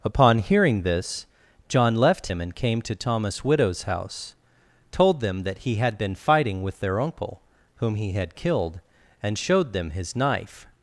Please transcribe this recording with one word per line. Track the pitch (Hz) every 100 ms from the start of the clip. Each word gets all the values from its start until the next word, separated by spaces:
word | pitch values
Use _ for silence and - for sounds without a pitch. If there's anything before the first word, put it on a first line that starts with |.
Upon | - - 127 117
hearing | 98 202 180 104
this, | 90 87 - - - _ _ _ _
John | 131 117
left | 113 135 190
him | - 87
and | 87
came | - 120 113
to | -
Thomas' | - 123 113 104 -
widow's | 127 147 107 87
house, | - 90 92 - - _ _ _ _ _ _
told | - 190 160
them | 110 92
that | 95 92
he | 131 107
had | 123 104
been | 101
fighting | 90 - 156 123 95
with | 95 -
their | 98 98
uncle, | 151 - - - _ _ _ _
whom | 117 107
he | 104
had | 98 87
killed, | - 175 143 82 87 _ _ _ _
and | 104 107
showed | - 190 151
them | 98 82
his | 85 87
knife. | 120 139 113 98 - - _